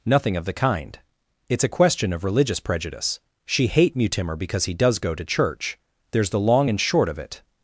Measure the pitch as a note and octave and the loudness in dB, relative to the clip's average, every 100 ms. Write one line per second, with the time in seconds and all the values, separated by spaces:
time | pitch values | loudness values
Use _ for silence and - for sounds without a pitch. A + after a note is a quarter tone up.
0 | A#2 C#3 A#2 F2+ E2+ - C3+ F#2 A#1 - | 2 2 2 -2 -4 -2 -2 -2 -8 -18
1 | _ _ _ _ _ B2 C3 - F3 - | _ _ _ _ _ 0 0 4 2 4
2 | G2 E2+ G2 A2 C3+ F#2 - E2+ E2 A#1+ | -2 -2 0 2 0 -2 -4 -4 -4 -6
3 | - - _ _ - - B2 D#3 F3 B2+ | -6 -8 _ _ -6 -2 2 4 2 2
4 | A2 - E2+ D#2+ F2+ G2 - F2 B2 A2 | 0 0 -4 -6 -4 -4 -4 2 2 2
5 | F2+ D#2+ E2+ - G#2 C2+ - - _ _ | -4 -4 -4 0 -2 -2 -10 -12 _ _
6 | _ A2+ G#2 G#2 G#2 B2 C#3 G#2 - F3 | _ -2 0 0 4 4 4 0 2 2
7 | F#2 D#2 C#2+ - _ _ | 2 -2 -10 -14 _ _